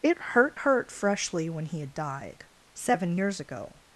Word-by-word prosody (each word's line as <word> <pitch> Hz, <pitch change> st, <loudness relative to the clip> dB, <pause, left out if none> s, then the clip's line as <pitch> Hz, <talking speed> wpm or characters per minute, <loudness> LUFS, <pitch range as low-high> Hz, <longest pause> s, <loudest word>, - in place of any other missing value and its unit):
It 335 Hz, +5 st, +5 dB
hurt 250 Hz, -3 st, +4 dB
hurt 270 Hz, -4 st, +2 dB
freshly 200 Hz, -5 st, -1 dB
when 160 Hz, -1 st, -6 dB
he 155 Hz, 0 st, -7 dB
had 140 Hz, -2 st, -10 dB
died, 140 Hz, -3 st, -8 dB, 0.3 s
seven 185 Hz, -8 st, 0 dB
years 195 Hz, -1 st, -1 dB
ago. 150 Hz, -, -11 dB
185 Hz, 165 wpm, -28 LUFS, 155-240 Hz, 0.3 s, It